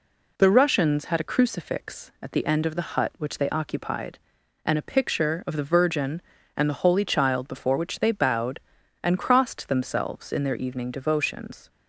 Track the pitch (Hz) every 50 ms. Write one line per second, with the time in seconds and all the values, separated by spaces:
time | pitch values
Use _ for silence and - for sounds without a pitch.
0 | _ _ _ _ _ _ _ - 190 190 196 247 277 277 - - 170 151 147 147
1 | - - 170 160 - - - - 254 240 - 175 - - - - _ - - -
2 | - - _ _ - 147 - 147 - - 156 151 156 160 156 165 165 - - -
3 | 117 - _ _ 156 147 - - 143 - - 156 151 - - - - - - -
4 | 123 - - _ _ _ _ _ _ _ _ _ _ - 156 151 - - - 269
5 | 262 - - - 160 151 160 175 - - 151 151 143 143 165 175 180 175 - 151
6 | 139 131 127 175 _ _ _ _ _ _ _ - 147 147 143 - - 180 175 196
7 | 208 - - 156 139 131 131 127 131 - - - - 127 135 147 170 - - -
8 | 220 226 220 - 147 131 120 113 117 123 135 - _ _ _ _ _ _ _ _
9 | - 170 180 180 - - 247 254 262 - - - - - 135 127 127 - - 110
10 | - - - - - - - 143 143 139 127 - 127 127 127 127 120 123 127 135
11 | 131 156 156 151 147 - - - - - - - - _ _ _ _